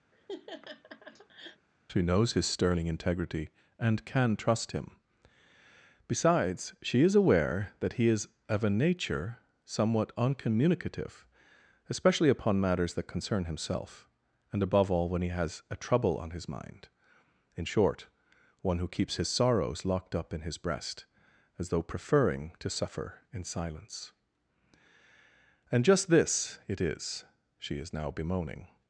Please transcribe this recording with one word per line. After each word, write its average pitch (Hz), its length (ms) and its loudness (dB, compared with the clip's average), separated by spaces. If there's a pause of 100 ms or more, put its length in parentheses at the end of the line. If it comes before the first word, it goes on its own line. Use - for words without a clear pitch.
(1900)
She 95 120 2
knows 92 320 2
his 90 120 2
sterling 87 400 0
integrity, 82 600 -4 (280)
and 110 280 0
can 120 320 0
trust - 340 -2
him. - 260 -8 (1080)
Besides, 120 720 0
she - 200 2
is 190 160 6
aware 95 640 4
that 95 140 -2
he 117 120 2
is 113 220 2 (200)
of 107 140 0
a 107 80 2
nature 110 680 -2 (260)
somewhat 110 520 0
uncommunicative, 127 1120 0 (600)
especially 170 400 4
upon 104 320 4
matters 90 340 2
that - 140 -6
concern 92 340 -2
himself, - 640 -6 (460)
and 101 100 0
above 98 260 4
all 87 200 2
when 90 120 0
he 87 140 -2
has 85 340 -4
a 104 60 -8
trouble 101 420 0
on 80 140 -8
his 85 160 -10
mind - 400 -12 (720)
in 87 80 -6
short, - 420 2 (540)
one 87 180 0
who 87 80 -2
keeps - 300 -2
his 85 100 -2
sorrows 110 580 0
locked 92 300 -2
up 85 180 -4
in 78 100 -8
his 80 140 -8
breast, - 500 -8 (520)
as 87 120 -4
though 85 120 0
preferring 82 800 0
to 101 80 -6
suffer - 640 -8
in 90 100 -8
silence. 85 680 -10 (1600)
And 123 100 4
just 190 260 4
this - 600 2
it 101 120 -4
is - 440 -4 (340)
she 71 220 -8
is 80 120 -10
now 76 180 -4
bemoaning. 82 600 -6 (180)